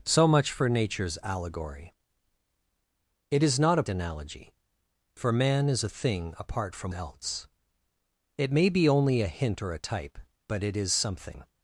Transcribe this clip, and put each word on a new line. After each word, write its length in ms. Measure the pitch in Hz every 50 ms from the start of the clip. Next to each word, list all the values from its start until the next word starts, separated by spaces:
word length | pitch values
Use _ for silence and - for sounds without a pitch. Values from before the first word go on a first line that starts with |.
| _
So 240 | - - 156 165
much 240 | 160 156 147 139 -
for 160 | - - 135
nature's 500 | 120 120 117 110 98 - - 98 87 82 - -
allegory. 680 | 98 95 92 87 85 82 85 78 76 71 71 82 90 _ _ _ _ _ _ _ _ _ _ _ _ _ _ _ _ _ _ _ _ _ _ _ _ _ _ _ _
It 140 | 143 143 156
is 160 | 151 127 131
not 200 | 151 160 175 170
a 40 | -
analogy, 640 | - 98 90 87 85 80 78 73 73 - 69 65 _ _ _ _ _ _ _ _ _ _ _ _ _ _
for 160 | - - 123
Man 380 | 113 120 131 135 139 139 139 143
is 140 | 131 110 -
a 60 | 104
thing 460 | - - - 131 104 90 82 82 82
apart 380 | - 104 - - 117 107 92 -
from 180 | - - 95
else; 560 | 90 87 87 80 - _ - - - - - _ _ _ _ _ _ _ _ _ _ _ _ _ _ _ _ _ _
it 140 | - 139 131
may 180 | 139 151 180 202
be 200 | 175 185 165 147
only 320 | 139 143 143 135 127 120
a 80 | 104 90
hint 320 | - - 139 120 98 -
or 100 | 104 92
a 80 | 82 80
type, 400 | - - - 98 73 76 _ - - _ _ _ _ -
but 140 | 107 101 101
it 120 | 104 98
is 160 | 104 101 92
something. 540 | - - - 110 92 - - - - - - _ _ _